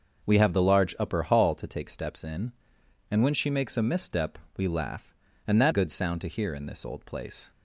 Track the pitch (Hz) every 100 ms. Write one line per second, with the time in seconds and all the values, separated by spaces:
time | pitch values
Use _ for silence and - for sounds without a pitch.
0 | _ _ - 104 104 90 92 98 95 -
1 | 107 87 78 117 92 78 82 - 73 -
2 | 80 - 80 80 120 _ _ _ _ _
3 | _ 104 131 147 147 143 131 - 110 180
4 | - 85 78 - - - 95 82 65 53
5 | - _ _ _ - 107 139 117 87 -
6 | 90 87 85 - 101 71 71 - 60 76
7 | - 71 64 - - _